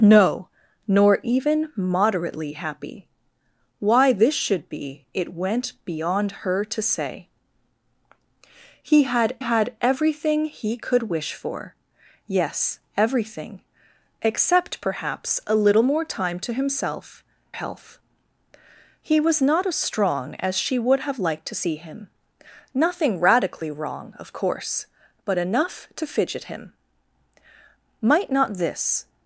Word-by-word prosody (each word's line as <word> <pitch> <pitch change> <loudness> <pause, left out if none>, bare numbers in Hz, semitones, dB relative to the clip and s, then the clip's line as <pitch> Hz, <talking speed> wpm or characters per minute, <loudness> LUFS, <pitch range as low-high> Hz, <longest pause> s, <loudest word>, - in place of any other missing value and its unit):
No, 205 -3 +8 0.4
nor 200 0 +6
even 300 +6 +1
moderately 180 -5 0
happy. 155 +3 -9 0.7
Why 250 +6 +5
this 225 +7 +4
should 195 - 0
be, 140 -2 -10
it 180 -1 -4
went 225 +8 -2
beyond 180 +5 -2
her 190 +2 0
to 220 +1 -4
say. 225 - -2 1.5
He 300 -2 +6
had 245 -1 0
had 235 -2 0
everything 305 +4 +1
he 230 -6 -5
could 240 -1 0
wish 160 -2 -3
for: - - -8 0.5
yes, - - 0 0.2
everything, 220 0 -1 0.6
except 355 +11 +2
perhaps - - -2
a 215 - +3
little 210 +1 +5
more 300 +6 +1
time 180 - -3
to 235 - -4
himself, 275 +1 -3 0.3
health. - - -10 1.0
He 310 -1 +3
was 315 -1 +2
not 315 +8 +3
as 360 - -1
strong 150 - 0
as 185 +1 -2
she 255 - +1
would 260 +3 +3
have 275 -5 -4
liked 160 -3 -2
to - - -4
see 170 -3 -1
him. 165 +7 -13 0.6
Nothing 300 - +1
radically 180 -5 +3
wrong, 150 +1 -8
of - - -15
course, - - -3 0.4
but 195 -3 0
enough 235 - -1
to 315 - -4
fidget - - -2
him. - - -12 1.3
Might 295 - +3
not 265 -7 +1
this 170 -3 -1
220 Hz, 125 wpm, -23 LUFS, 185-270 Hz, 1.5 s, No